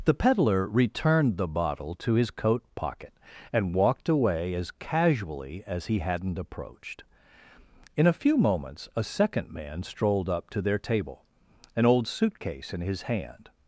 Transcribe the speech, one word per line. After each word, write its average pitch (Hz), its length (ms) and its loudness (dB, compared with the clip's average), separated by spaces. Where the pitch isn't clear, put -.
The 156 100 6
peddler 120 520 4
returned 127 680 2
the 90 100 0
bottle 78 480 -2
to - 180 0
his 113 180 2
coat 110 320 0
pocket - 400 -8
and 95 220 0
walked 101 340 2
away 92 460 2
as 87 160 -4
casually 95 960 -2
as 90 200 -4
he 110 140 0
hadn't 87 400 -2
approached. - 640 -12
In 156 100 4
a 170 60 4
few 302 240 2
moments 87 580 0
a 110 80 -2
second - 480 -2
man 78 320 -8
strolled 101 460 -2
up 85 220 -4
to 104 100 -4
their 101 180 0
table, 98 460 -6
an 117 100 2
old 120 220 4
suitcase - 640 -4
in 92 60 -6
his 92 240 -4
hand. 76 460 -8